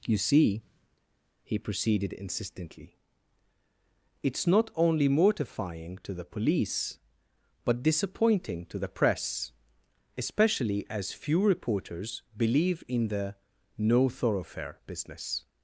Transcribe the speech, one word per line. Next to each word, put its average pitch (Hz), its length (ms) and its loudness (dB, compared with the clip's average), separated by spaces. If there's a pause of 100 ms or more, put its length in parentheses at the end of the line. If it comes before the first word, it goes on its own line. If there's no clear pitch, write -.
"You 110 120 2
see," 117 460 2 (800)
he 107 160 -2
proceeded 104 540 -2
insistently, - 840 -10 (1300)
"it's - 240 0
not 202 280 4
only 160 320 4
mortifying 104 960 0
to 98 100 -8
the 87 120 -6
police 123 760 -2 (640)
but 120 200 0
disappointing 156 840 0
to - 140 -6
the 92 80 -2
press, - 640 0 (680)
especially 123 720 0
as 104 240 -4
few 165 300 0
reporters 107 800 -2 (120)
believe 143 520 0
in 117 220 0
the 101 280 -4 (420)
No 117 320 4
thoroughfare 90 760 -2
business. - 580 -8 (200)